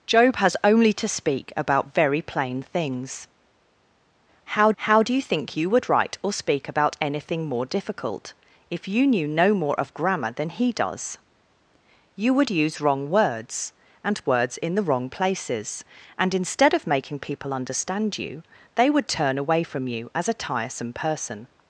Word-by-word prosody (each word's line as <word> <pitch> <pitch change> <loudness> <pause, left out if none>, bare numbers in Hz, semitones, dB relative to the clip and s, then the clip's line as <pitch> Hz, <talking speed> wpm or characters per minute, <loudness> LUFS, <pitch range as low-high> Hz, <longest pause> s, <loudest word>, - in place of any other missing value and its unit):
Job 240 +2 +6
has 190 -3 +3
only 215 +1 +7
to 220 - -3
speak 135 - -2
about 140 -2 0
very 150 -2 +3
plain 135 -6 -4
things. 135 -4 -5 1.2
How 210 +1 +5
how 215 +1 +5
do 245 +3 0
you 270 - +2
think 155 - -3
you 165 +4 0
would 250 +2 +3
write - - +2
or 200 +1 -1
speak 140 -8 -1
about 150 -1 +1
anything 155 +2 -3
more 125 -3 -3
difficult, 200 +8 -6 0.4
if 175 +2 -7
you 240 +8 +3
knew 200 - +3
no 170 +7 +4
more 150 -7 -1
of 140 - -3
grammar 175 -9 -1
than 150 +6 -5
he 245 +8 0
does? - - -4 1.0
You 240 +6 +2
would 280 -2 +3
use 155 -5 0
wrong 140 0 +1
words, 150 - 0 0.3
and 205 +1 -2
words 125 0 +2
in 165 +3 -3
the 215 - +3
wrong 130 -7 -1
places, 185 - -3 0.3
and 185 0 +1
instead 190 - +4
of 325 - 0
making 140 0 -1
people 140 -1 -7
understand 185 +11 -2
you, 140 +5 -8 0.3
they 240 +4 +5
would 295 -1 +2
turn 140 -4 +1
away 160 +4 +1
from 135 -5 -6
you 120 -1 -6
as 170 +4 -2
a 230 - +2
tiresome 120 - -5
person. 130 -7 -4
160 Hz, 170 wpm, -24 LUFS, 135-205 Hz, 1.2 s, only